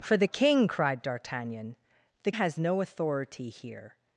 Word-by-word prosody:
"For 220 - +3
the 200 -1 +4
king!" 270 0 +5
cried 135 -8 0
D'Artagnan. 120 -2 -7 0.5
"The 205 - +1
has 185 -7 -1
no 175 +4 +1
authority 140 -9 -4
here!" 115 0 -16
145 Hz, 145 wpm, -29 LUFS, 120-195 Hz, 0.5 s, king